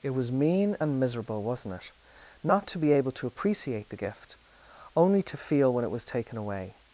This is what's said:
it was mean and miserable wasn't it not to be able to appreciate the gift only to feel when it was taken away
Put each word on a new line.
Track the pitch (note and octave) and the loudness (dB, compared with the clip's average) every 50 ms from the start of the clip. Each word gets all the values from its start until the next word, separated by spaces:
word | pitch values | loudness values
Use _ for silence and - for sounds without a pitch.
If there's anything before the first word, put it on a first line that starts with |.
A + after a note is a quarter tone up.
| - | -4
it | C#3 | -2
was | C3 C3 B2 A#2+ | -2 0 0 0
mean | B2+ C3+ C#3+ D#3+ F3 F#3+ G3+ G#3 G#3 - | 0 2 2 2 2 2 2 0 0 0
and | D#3 D3+ C#3 C3 | 0 0 2 2
miserable | C3 B2+ A#2+ A#2 G#2+ - A2 G#2+ G2+ | 0 0 0 -4 -6 -4 -4 -4 -2
wasn't | A2+ B2+ - - G#2 F#2 | -4 -4 -4 -6 -8 -10
it | F2+ - - - - - - - - - - - - - | -10 -12 -16 -20 -20 -20 -20 -20 -20 -20 -20 -18 -6 0
not | D#3+ F#3+ G3+ G3+ | 0 0 2 0
to | - - F3+ | -4 -4 0
be | D#3 D3 | 4 4
able | D3 C#3+ B2+ C3 - | 4 4 4 0 -4
to | - - | -4 -8
appreciate | B2 - - - G3+ G#3 - - C#3+ A#2+ G#2+ G2+ - | -8 -8 -2 0 0 2 2 0 -2 -4 -6 -6 -10
the | - | -8
gift | G2+ G#2 G2 G#2 - - - - _ _ - - - - - - - - - _ | -6 -6 -8 -8 -10 -18 -20 -20 _ _ -20 -20 -20 -20 -20 -20 -20 -20 -2 _
only | E3 E3+ F#3+ G3+ G3 F#3 | 4 6 6 6 4 2
to | - - | 0 -6
feel | - - - D#3 C#3+ C#3 B2+ B2 | -8 -2 0 4 4 4 4 4
when | B2 A#2+ | 2 0
it | F#2 | -2
was | G2 A#2 - | -4 -4 -6
taken | - - B2 A2 - - | -4 -4 -4 -4 -4 -8
away | A2+ G#2 G#2 G2 G2 F#2+ F#2+ - - - _ | -8 -6 -4 -4 -6 -6 -10 -12 -20 -20 _